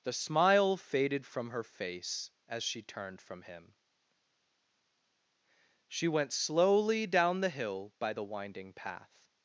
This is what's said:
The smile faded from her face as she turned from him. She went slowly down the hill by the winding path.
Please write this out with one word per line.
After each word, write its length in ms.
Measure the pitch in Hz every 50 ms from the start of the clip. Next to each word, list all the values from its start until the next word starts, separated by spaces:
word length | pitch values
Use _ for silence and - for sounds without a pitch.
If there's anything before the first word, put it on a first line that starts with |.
| _
The 100 | 131 123
smile 640 | - - - 156 151 175 190 196 202 196 190 190
faded 480 | 180 - - - 135 139 139 139 143 127
from 260 | - - 135 117 117
her 140 | 123 120 110
face 680 | - _ - 101 90 90 90 - - - - - - _ _ _
as 160 | _ 117 117 -
she 180 | - - 117
turned 380 | 104 - - 110 98 95 95 90
from 220 | - - 92 90
him. 320 | 87 - 87 85 85 85 _ _ _ _ _ _ _ _ _ _ _ _ _ _ _ _ _ _ _ _ _ _ _ _ _ _ _ _ _ _ _ _ _ _ _ _ _ _ _ _ _ _ _
She 200 | _ - - 170
went 240 | 170 156 156 143 135
slowly 720 | - - - - 151 165 180 196 202 208 214 220 226 220 220
down 340 | 190 180 180 170 175 180 190
the 100 | 190 180
hill 440 | 135 135 120 104 98 95 98 104 _
by 160 | _ 120 110
the 120 | 107 110 104
winding 480 | 101 104 101 101 101 92 98 95 95
path. 560 | 92 - - 98 90 - - _ _ _ _ _ _ _